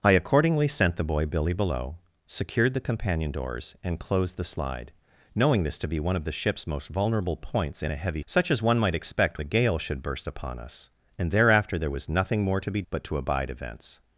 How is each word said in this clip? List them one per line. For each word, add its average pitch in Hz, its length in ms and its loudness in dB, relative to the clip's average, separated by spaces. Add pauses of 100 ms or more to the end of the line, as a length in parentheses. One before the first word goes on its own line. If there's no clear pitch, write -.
I 101 100 8
accordingly 147 540 4
sent 90 280 2
the 87 80 -2
boy 78 240 0
Billy 78 260 0
below, 80 440 -2 (280)
secured - 480 0
the 131 80 -2
companion 85 480 -2
doors, 64 540 -6
and 85 160 -2
closed 92 360 0
the 113 80 -6
slide, 65 500 -6 (420)
knowing 120 260 4
this 73 160 -2
to - 100 -4
be 76 120 -2
one 87 160 0
of 82 80 -2
the 80 80 -4
ship's - 340 -2
most 73 220 -6
vulnerable 95 500 -2
points 80 460 -4
in 76 80 -2
a 76 80 -2
heavy 78 280 -4
such - 240 2
as 127 100 2
one 113 200 4
might 92 160 2
expect - 440 0
the 76 80 -4
gale 107 320 2
should 67 240 -4
burst 69 260 -6
upon 62 320 -8
us, - 300 -12 (280)
and 87 140 0
thereafter 107 460 6
there 78 120 0
was 69 200 -4
nothing 92 340 2
more 95 160 2
to 98 120 -4
be 98 160 -2
but - 160 -4
to 73 140 -2
abide 67 320 -2
events. - 500 -10 (160)